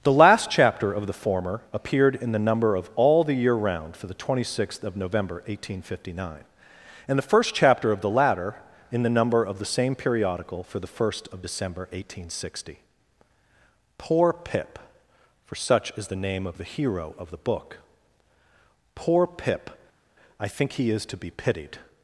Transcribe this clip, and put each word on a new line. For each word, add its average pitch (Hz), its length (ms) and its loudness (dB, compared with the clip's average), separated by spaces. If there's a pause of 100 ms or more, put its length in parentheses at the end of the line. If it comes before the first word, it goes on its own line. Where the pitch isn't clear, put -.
The 143 100 6
last 175 360 8
chapter 113 420 4
of 104 140 -4
the 98 80 -6
former 92 480 -2 (100)
appeared 135 460 2
in 120 140 -4
the 110 80 0
number 110 360 2
of 90 200 -4
All 151 280 6
the 151 120 0
Year 123 180 2
Round 90 420 -2
for - 120 -12
the 90 80 -10
twenty 127 380 -2
sixth - 300 -4
of 98 140 -6
November, 92 480 -2
eighteen 101 380 -10
fifty 92 300 -10
nine, 85 300 -10 (640)
and 135 120 2
the - 140 0
first 226 200 4
chapter 123 380 4
of 98 100 0
the 104 80 0
latter 107 460 0 (360)
in 120 120 0
the 117 80 0
number 117 320 4
of 98 160 -6
the 104 60 -6
same 127 280 0
periodical 95 720 -2
for - 180 -10
the 90 80 -6
first - 460 -4
of 92 100 -14
December, 90 540 -8
eighteen 92 340 -12
sixty. - 520 -12 (1160)
Poor 165 380 2
Pip - 440 -6 (680)
for - 100 -12
such - 400 0
is 104 120 -10
the 95 80 -6
name 95 300 -4
of 85 120 -8
the 104 60 -10
hero 95 540 -4
of 90 120 -12
the 87 80 -12
book - 400 -4 (1160)
poor 175 300 4
Pip, - 440 -4 (680)
I 104 80 -4
think 135 280 -2
he 117 180 0
is 107 140 -2
to - 100 -10
be 90 160 -12
pitied. 85 480 -6 (260)